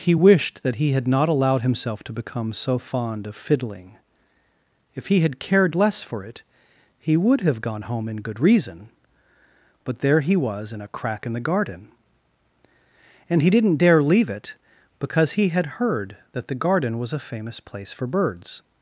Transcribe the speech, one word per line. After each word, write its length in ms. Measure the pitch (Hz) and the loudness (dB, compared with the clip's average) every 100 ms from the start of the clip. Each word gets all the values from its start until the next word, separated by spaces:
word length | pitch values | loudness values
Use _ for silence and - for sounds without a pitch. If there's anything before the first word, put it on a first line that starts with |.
He 120 | 175 | 2
wished 500 | 170 190 185 - - | 6 8 6 4 -4
that 120 | 131 110 | -4 0
he 180 | 147 | 0
had 160 | 131 123 | 0 2
not 180 | 131 160 | 2 2
allowed 320 | 147 131 131 | 2 2 2
himself 440 | 123 120 120 107 | 0 -2 -4 -8
to 100 | - | -8
become 400 | 113 - 120 110 | -10 -8 -6 -6
so 240 | 107 - 127 | -6 -2 -4
fond 480 | - 127 117 110 104 | -2 -6 -4 -6 -10
of 100 | 104 | -14
fiddling. 600 | - 143 120 95 92 107 _ _ _ _ _ _ _ _ _ - | -2 -2 -2 -10 -18 -20 _ _ _ _ _ _ _ _ _ -16
If 120 | - | 0
he 120 | 196 | 2
had 220 | 160 131 | 2 -2
cared 340 | - 196 185 165 | 0 2 2 2
less 280 | 208 - | 0 -2
for 200 | - 110 | -10 -10
it, 180 | 98 - _ _ _ _ _ _ | -10 -16 _ _ _ _ _ _
he 180 | - 156 | 0 2
would 240 | 208 269 | 2 2
have 240 | 175 113 113 | 2 -2 -6
gone 160 | 107 | -8
home 260 | 101 117 110 | -6 -6 -4
in 140 | 107 | -6
good 180 | 104 107 | -8 2
reason. 500 | 160 226 104 85 110 _ _ _ _ _ _ _ _ _ | 4 4 2 -12 -20 _ _ _ _ _ _ _ _ _
But 180 | - 120 | -8 -2
there 180 | 139 156 | 2 2
he 160 | 143 190 | 4 0
was 360 | 123 101 107 | 0 -4 -8
in 100 | 110 | -10
a 60 | 104 | -12
crack 380 | - 120 107 120 | -6 -6 -4 -4
in 80 | |
the 60 | 117 | -4
garden! 480 | 120 190 165 90 110 _ _ _ _ _ _ _ _ _ _ _ _ _ _ | -2 -2 -2 -8 -18 _ _ _ _ _ _ _ _ _ _ _ _ _ _
And 140 | 170 | 2
he 80 | 165 | 4
didn't 280 | 220 220 151 | 4 4 4
dare 260 | 175 160 | 6 6
leave 260 | 143 202 165 | 6 2 2
it 240 | 104 - - _ _ _ _ | -6 -12 -20 _ _ _ _
because 320 | 139 160 160 | -2 0 2
he 160 | - 196 | 2 0
had 320 | 170 151 - | 0 -4 -4
heard 360 | 240 127 98 101 _ | -2 -2 -6 -14 _
that 140 | 123 - | -12 -8
the 80 | 131 | -4
garden 440 | 170 190 127 117 | 0 0 0 -4
was 120 | 120 | -6
a 60 | 147 | -8
famous 420 | - 113 110 - | -8 -10 -10 -12
place 320 | - 101 101 | -14 -12 -12
for 140 | - 127 | -8 -4
birds. 560 | 180 165 87 90 - _ _ | 0 0 -4 -14 -16 _ _